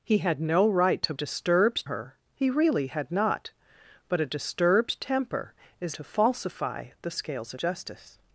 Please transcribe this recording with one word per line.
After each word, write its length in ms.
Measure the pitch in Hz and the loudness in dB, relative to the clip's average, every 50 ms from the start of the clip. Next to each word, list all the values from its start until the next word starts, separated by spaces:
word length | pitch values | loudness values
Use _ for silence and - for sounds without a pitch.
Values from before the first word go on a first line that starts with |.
| _ | _
He 160 | - 220 196 | 2 2 2
had 200 | 147 185 156 135 | 4 0 0 0
no 280 | 160 156 160 175 202 | 0 2 4 4 4
right 340 | 220 196 180 180 185 160 - - | 4 4 4 4 2 2 0 -2
to 100 | - | -4
disturbed 720 | 147 - 151 - - - _ 180 175 180 202 233 233 - - | -4 -6 -6 -8 -8 -6 _ 2 4 4 4 4 2 -2 -8
her, 320 | - 127 107 113 135 _ _ _ _ _ | -6 -8 -8 -8 -12 _ _ _ _ _
he 160 | _ 269 262 | _ 0 0
really 380 | 254 294 320 320 247 156 135 | 2 2 2 2 2 0 -2
had 240 | 131 - 156 139 - | -2 -4 -6 -4 -2
not; 400 | 165 190 214 208 - - _ - _ _ _ _ _ _ - - - _ _ _ | 0 0 2 0 0 -4 _ -18 _ _ _ _ _ _ -20 -20 -20 _ _ _
but 100 | 180 160 | 0 0
a 60 | 156 | 0
disturbed 720 | 127 - 143 - - - - 175 175 185 214 240 - - _ | -2 -4 -8 -8 -8 -2 2 4 4 4 4 2 0 -6 _
temper 540 | - - 262 262 262 - - - - - _ _ - - _ _ | -4 -2 -2 -2 -2 -2 -6 -6 -6 -8 _ _ -20 -20 _ _
is 160 | 180 165 - | -8 -8 -8
to 80 | - | -10
falsify 880 | 147 - - - 208 254 247 - - 180 - - 151 127 117 - 123 127 - _ | -14 -6 0 2 2 2 2 0 -6 -8 -4 -4 -4 -4 -4 -6 -10 -12 -16 _
the 80 | - 170 | -10 -8
scales 440 | - - - - 139 120 113 - - | -8 -6 -8 -6 -6 -6 -6 -8 -8
justice. 640 | 127 - 170 185 - - - 92 - - - - _ _ _ | -4 -2 -2 -2 -4 -10 -14 -14 -14 -16 -20 -20 _ _ _